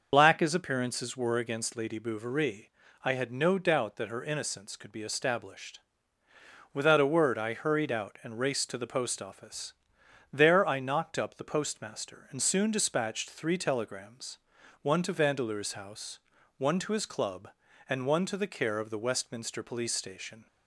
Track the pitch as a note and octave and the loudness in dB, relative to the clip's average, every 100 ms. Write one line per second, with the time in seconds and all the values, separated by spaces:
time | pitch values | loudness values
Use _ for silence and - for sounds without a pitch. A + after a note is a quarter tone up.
0 | _ C#3 D3+ D#3+ E3 E3+ - C3 B2 - | _ 8 10 8 2 0 -2 -2 -2 -4
1 | A#2+ C3 A#2+ A#2 A#2 A2+ A2+ A#2+ A2 A2 | -8 -2 0 0 0 -4 -4 -4 -6 -4
2 | A#2 G#2+ A#2 C#3 D3 G2+ - _ - _ | -6 -6 -4 0 -2 -4 -18 _ -20 _
3 | C3 C3 B2 B2+ E3 F#3+ F3 D3+ G#2+ - | -2 0 -2 2 2 4 4 4 2 -4
4 | G#2+ A#2 D3 D3+ A#2 - G#2 - G#2+ A2 | -6 -4 -4 -4 -4 -8 -12 -16 -12 -10
5 | G#2+ - C3+ A#2+ G2 F#2 - - _ _ | -6 -2 -2 -2 -6 -16 -16 -18 _ _
6 | _ _ _ - - - - C#3+ D3 D3+ | _ _ _ -20 -20 -20 -8 2 6 6
7 | C#3 E3 D3 A2 A2 A2+ D#3 D3+ D3 A#2 | 6 6 4 2 -4 -2 0 0 0 -2
8 | G2+ - B2 A2+ C3+ C3+ - B2 A#2 C3+ | -4 -10 -12 -2 -2 -2 -4 -6 -4 -2
9 | A#2+ - G2 - A2 - - _ _ _ | -2 -6 -8 -14 -14 -12 -12 _ _ _
10 | - - _ C3+ D#3 F3+ E3+ C3+ C3 D3 | -20 -20 _ 6 6 8 4 0 0 -2
11 | E3 - G#2+ - - D#3 D3 - G#2+ A2 | -2 -4 -4 -6 -4 -2 -2 -8 -12 -12
12 | - - - C3 - F#3+ A3 G#3+ - C3+ | -14 -14 -14 -2 0 2 2 0 0 0
13 | A2 - - - D#3 F3+ - C3 G#2+ G2 | -2 -4 -10 -6 -2 0 2 0 -2 -10
14 | G2+ B2 - - _ _ - - C#3+ E3 | -14 -14 -14 -14 _ _ -20 -6 2 2
15 | F3+ E3 D3 C#3 A#2 G#2 G2 G#2+ G2 G#2+ | 2 4 4 4 -2 -4 -6 -8 -14 -14
16 | - - _ _ _ _ C3 F3+ - G#3+ | -14 -16 _ _ _ _ 0 0 -2 -4
17 | - - G#2+ F#2 G2+ _ _ - - C3 | -2 -2 -2 -4 -16 _ _ -20 -4 -2
18 | B2+ D#3 F#3+ F#3+ G3+ - A#2 G#2+ A2 G#2+ | 2 2 0 -4 -6 0 0 0 -4 -4
19 | A#2+ B2+ - A#2+ A2+ - - A#2+ A#2 - | -2 -2 -4 -8 -8 -8 -8 -6 -4 -4
20 | - F#2+ - A2+ A2 _ | -6 -14 -14 -16 -20 _